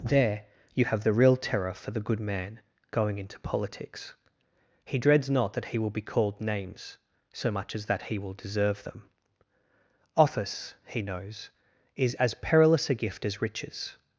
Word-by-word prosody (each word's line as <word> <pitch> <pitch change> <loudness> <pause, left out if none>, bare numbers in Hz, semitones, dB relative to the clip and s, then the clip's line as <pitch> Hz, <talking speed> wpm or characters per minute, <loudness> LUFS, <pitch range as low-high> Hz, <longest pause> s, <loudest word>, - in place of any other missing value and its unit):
There 110 -7 +3 0.3
you 125 - +3
have 110 -2 -1
the 110 - +4
real 130 +3 +8
terror 95 -7 -2
for 95 - -9
the 115 - -3
good 110 +1 -1
man 100 0 -5 0.3
going 105 -3 0
into 100 +1 -11
politics. - - -6 0.7
He - - -3
dreads 145 +1 +5
not 130 -3 +2
that - - -4
he 115 - -3
will 110 -1 -1
be 110 - -4
called 105 -1 -1
names 105 -2 -5 0.3
so - - -2
much 100 0 -5
as 105 -1 -5
that 100 -2 -1
he 110 - -4
will 100 -1 -7
deserve 100 +1 -1
them. - - -12 1.1
Office, - - +2
he 115 - -3
knows, 100 +2 -8 0.5
is 125 -1 +1
as 125 -3 +2
perilous 160 -2 +6
a - - +5
gift 110 -4 -5
as 105 0 -4
riches 110 -1 -5
110 Hz, 170 wpm, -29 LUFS, 100-120 Hz, 1.1 s, real